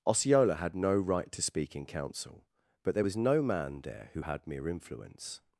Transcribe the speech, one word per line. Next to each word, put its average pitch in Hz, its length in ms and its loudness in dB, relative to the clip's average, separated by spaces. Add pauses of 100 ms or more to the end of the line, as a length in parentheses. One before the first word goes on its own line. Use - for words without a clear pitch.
Osceola 123 480 4
had 85 200 -4
no 95 220 2
right 92 360 0
to - 100 -6
speak - 340 -2
in 71 80 -6
council, - 600 -8 (380)
but - 100 2
there 107 100 2
was 98 140 0
no 135 260 4
man 76 400 -2
there 53 320 -12
who 78 80 -4
had 73 260 -6
mere 71 220 -4
influence. - 720 -10 (200)